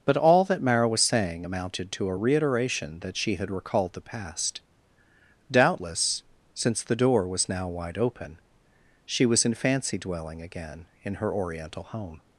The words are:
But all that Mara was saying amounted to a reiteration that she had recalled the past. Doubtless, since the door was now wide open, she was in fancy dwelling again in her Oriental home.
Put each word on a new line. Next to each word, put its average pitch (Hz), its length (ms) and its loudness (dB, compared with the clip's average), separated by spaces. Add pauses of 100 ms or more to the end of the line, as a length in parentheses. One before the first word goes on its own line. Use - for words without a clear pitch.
But 139 120 4
all 165 280 8
that 190 160 0
Mara 117 280 4
was 113 120 2
saying 87 440 2
amounted 92 500 -6
to 101 140 -2
a 95 80 0
reiteration 120 840 0
that 95 180 -8
she 104 200 -2
had 95 140 -6
recalled 95 420 -2
the 90 80 -12
past. - 600 -8 (880)
Doubtless, 127 720 2 (300)
since - 300 -2
the 117 140 0
door 123 300 4
was 92 220 -2
now 92 180 -2
wide 85 300 -6
open, 95 440 -2 (640)
she - 220 2
was 117 180 4
in 117 100 2
fancy 131 440 0
dwelling 82 440 -6
again 82 460 -12 (140)
in 101 140 -6
her 104 160 -2
Oriental 82 520 -6
home. 90 380 -10 (160)